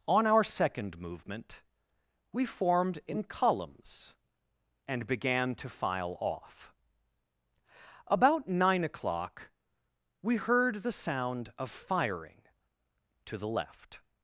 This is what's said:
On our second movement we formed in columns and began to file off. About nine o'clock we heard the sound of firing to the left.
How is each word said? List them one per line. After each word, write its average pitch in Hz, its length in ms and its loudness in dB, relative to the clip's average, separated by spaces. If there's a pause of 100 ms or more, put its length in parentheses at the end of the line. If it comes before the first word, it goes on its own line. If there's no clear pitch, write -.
On 202 180 4
our 220 180 6
second 107 540 -2
movement 87 640 -10 (720)
we 254 120 0
formed 180 600 2
in 208 160 -4
columns - 920 -2 (720)
and 123 180 -4
began 127 500 0
to - 140 -12
file 92 500 -4
off. - 540 -6 (1300)
About 269 400 4
nine 185 360 4
o'clock 90 680 -4 (720)
we 226 160 0
heard 247 380 2
the 180 160 -4
sound 123 680 -4
of 131 120 -4
firing 101 720 -2 (840)
to 110 120 -8
the 104 100 -4
left. - 520 -6 (240)